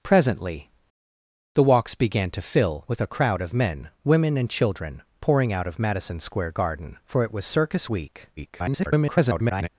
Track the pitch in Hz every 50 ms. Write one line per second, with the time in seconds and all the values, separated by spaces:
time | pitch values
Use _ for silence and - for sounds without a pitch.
0 | _ - 196 185 143 127 95 - 87 90 82 78 - _ _ _ _ _ _ _
1 | _ _ _ _ _ _ _ _ _ _ _ - 139 139 127 120 - - - _
2 | 123 107 - 110 95 87 - 117 - - - 156 113 87 76 73 - - 120 -
3 | 110 - - - 143 120 98 90 92 85 - 123 127 95 78 69 65 - _ _
4 | _ 139 156 160 160 156 147 135 123 117 - - 131 107 95 - 82 78 65 -
5 | _ _ _ _ - - 147 139 131 117 98 92 87 87 80 - 110 107 101 95
6 | - - 87 82 - - - 104 87 82 80 - 92 82 80 76 82 69 - -
7 | _ _ - 131 117 110 - 101 92 - - 156 156 - - 185 - - 113 92
8 | 80 - _ - - _ _ - 143 _ - - - - 135 - 190 - - 151
9 | 151 143 - 180 147 120 98 82 110 104 - 92 82 85 _